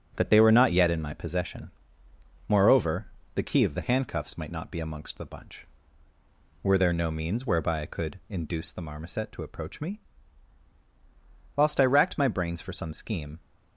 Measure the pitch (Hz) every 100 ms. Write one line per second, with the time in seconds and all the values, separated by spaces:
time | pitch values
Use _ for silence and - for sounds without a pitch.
0 | _ - 92 107 110 113 127 87 87 82
1 | 78 85 80 87 87 85 87 _ _ _
2 | - - - - - 104 101 131 80 85
3 | - - _ - - 143 98 73 - 127
4 | 127 80 - - 78 82 76 82 80 76
5 | 73 - 85 78 - - - _ _ _
6 | - _ _ _ _ _ 101 95 90 85
7 | 82 80 80 113 131 85 82 80 76 -
8 | 80 - _ 95 80 82 - - 78 76
9 | 80 - 110 - 76 - 80 - 160 208
10 | _ _ _ - _ _ _ _ _ _
11 | - _ _ - - - 151 - 131 143
12 | 180 - 135 95 85 85 - - 82 78
13 | - 95 73 80 _ _ _